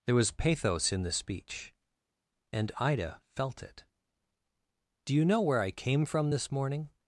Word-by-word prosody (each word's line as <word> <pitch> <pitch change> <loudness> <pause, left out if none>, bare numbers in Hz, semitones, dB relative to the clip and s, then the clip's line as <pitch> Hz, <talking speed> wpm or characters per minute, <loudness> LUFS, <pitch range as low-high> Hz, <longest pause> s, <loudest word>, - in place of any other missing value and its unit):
There 120 - +4
was 115 -4 +5
pathos 110 - +2
in 95 -1 -2
the 85 - -4
speech, 85 - -5 0.8
and 110 0 -2
Ida 140 +3 -1
felt 135 -1 -5
it. - - -19 1.2
"Do 140 - -1
you 155 +2 +5
know 215 +4 +5
where 135 - +3
I 95 -2 -1
came 140 +9 +1
from 150 0 0
this 145 -1 -1
morning?" 140 +2 -3
135 Hz, 160 wpm, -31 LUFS, 110-150 Hz, 1.2 s, was